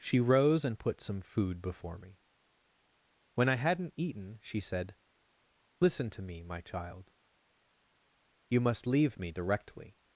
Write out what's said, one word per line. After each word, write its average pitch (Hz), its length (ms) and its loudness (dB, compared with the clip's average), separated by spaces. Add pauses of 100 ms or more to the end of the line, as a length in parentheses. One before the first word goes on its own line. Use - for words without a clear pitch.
She - 160 2
rose 135 460 4
and 113 140 -2
put - 200 -2
some 98 220 -6
food 92 400 -2
before 87 380 -8
me. 95 240 -20 (1120)
When 123 120 4
I 131 80 2
hadn't 170 400 0
eaten, 110 460 -6
she - 180 -4
said: 90 360 -4 (840)
"Listen 147 300 2
to 98 140 -10
me, 87 180 -10
my 85 180 -8
child. 90 520 -10 (1400)
You 123 120 4
must 120 260 0
leave 139 320 2
me 90 120 -4
directly!" 90 680 -4 (160)